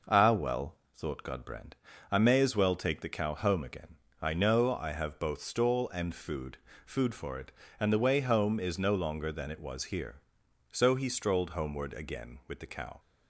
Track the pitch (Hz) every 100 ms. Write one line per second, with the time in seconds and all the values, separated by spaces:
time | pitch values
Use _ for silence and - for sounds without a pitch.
0 | - 104 110 110 69 62 69 - _ -
1 | 78 67 - 65 62 53 50 - - -
2 | - 101 113 131 131 104 95 90 85 80
3 | 82 - 78 76 104 92 64 - - 76
4 | _ _ 80 82 101 113 123 123 78 76
5 | 78 - 78 73 - - 120 123 123 90
6 | 87 - - 71 65 - _ - - -
7 | 123 - 71 65 65 _ - - 104 107
8 | 127 139 131 110 104 107 92 82 98 101
9 | 80 78 78 76 73 78 71 65 - 92
10 | 60 - _ _ _ _ _ - 127 131
11 | 135 - 104 92 87 87 78 73 71 67
12 | 76 62 60 62 - 73 - - 60 -
13 | _ _